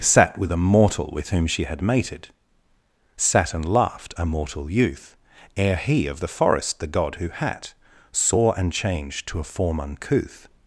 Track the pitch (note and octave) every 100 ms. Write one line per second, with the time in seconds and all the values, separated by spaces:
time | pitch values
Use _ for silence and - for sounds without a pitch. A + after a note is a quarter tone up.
0 | - C3 F2+ - F#2 E2+ F2+ G#2 G#2 -
1 | D2 D2 - F2+ E2 - D#2 D2+ F#2+ B2+
2 | - - - _ _ _ _ _ _ _
3 | _ - - G#2+ E2+ E2 D#2+ A2 G#2 -
4 | - - E2 D#2 D2 - D2 G#2 A2 C#2
5 | - _ _ - - - G2 F2+ - D3
6 | C#2+ C#2+ E2+ - D#3+ D2+ - - D#2 F2+
7 | D#2 - E2+ - D3 - - _ _ -
8 | _ - - F#2+ A2+ G2 F2+ - G#2 E2+
9 | C#2+ - - F2 D2+ - F2+ D#2+ C#2+ D2
10 | - C#3 - - - _